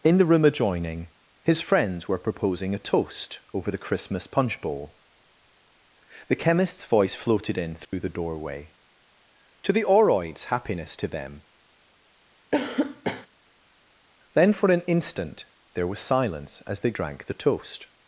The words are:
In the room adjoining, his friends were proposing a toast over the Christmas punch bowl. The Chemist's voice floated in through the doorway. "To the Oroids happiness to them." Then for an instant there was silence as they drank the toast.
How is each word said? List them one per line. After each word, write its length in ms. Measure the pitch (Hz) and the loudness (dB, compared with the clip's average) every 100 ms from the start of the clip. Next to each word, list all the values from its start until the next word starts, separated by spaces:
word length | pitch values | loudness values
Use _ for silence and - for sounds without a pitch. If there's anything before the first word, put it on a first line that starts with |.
In 140 | 160 185 | 6 6
the 80 | |
room 200 | 170 165 | 6 6
adjoining, 640 | 151 139 110 87 85 82 85 _ _ _ | 6 4 0 0 -4 -6 -10 _ _ _
his 180 | - 165 | 2 2
friends 460 | - 185 104 87 - | 4 2 2 -2 -4
were 100 | 92 | -2
proposing 560 | - - 101 87 95 | -2 -2 -2 -2 -4
a 60 | 98 | -4
toast 600 | - - - - - - _ | 0 0 0 -6 -6 -10 _
over 160 | 98 95 | -6 -6
the 160 | 90 | -8
Christmas 420 | - 95 - 95 - | -4 -4 -2 -4 -2
punch 340 | - 127 - | 0 -2 -4
bowl. 360 | 85 71 73 _ _ _ _ _ _ _ _ _ _ _ _ - - | -6 -8 -10 _ _ _ _ _ _ _ _ _ _ _ _ -20 -2
The 80 | |
Chemist's 500 | 135 160 170 185 - | 0 2 2 2 -2
voice 300 | - 110 95 | 2 4 4
floated 420 | - - 107 - 95 | 0 0 0 0 -4
in 160 | 82 | -6
through 280 | 80 - 92 | -8 -8 -6
the 140 | 90 | -6
doorway. 600 | 87 82 80 76 69 78 _ _ _ _ _ _ _ _ _ | -6 -6 -6 -8 -10 -14 _ _ _ _ _ _ _ _ _
"To 100 | - | -2
the 100 | 196 | 0
Oroids 600 | 208 202 208 104 85 76 | 4 6 6 4 0 -6
happiness 500 | - 123 - 87 82 - | -4 -4 -4 -6 -6 -6
to 100 | 90 | -4
them." 400 | 82 69 73 _ _ _ _ _ _ _ _ _ _ _ 294 - - 294 - - - - _ _ _ _ _ _ _ _ _ _ | -6 -10 -14 _ _ _ _ _ _ _ _ _ _ _ -2 -2 -4 -4 -4 -8 -8 -16 _ _ _ _ _ _ _ _ _ _
Then 180 | 151 185 | 4 4
for 180 | 208 190 | 4 2
an 120 | 175 175 | 2 2
instant 580 | 170 - - 82 - - _ _ | 0 2 -2 -8 -10 -18 _ _
there 140 | 90 90 | -4 -4
was 140 | 101 | 0
silence 600 | - 131 120 78 71 - - | 2 2 0 -4 -10 -12 -8
as 140 | 101 | -2
they 100 | 120 | -2
drank 360 | 107 80 71 - | -2 -6 -8 -10
the 120 | - | -2
toast. 480 | 147 120 - - - _ | 0 0 -6 -14 -16 _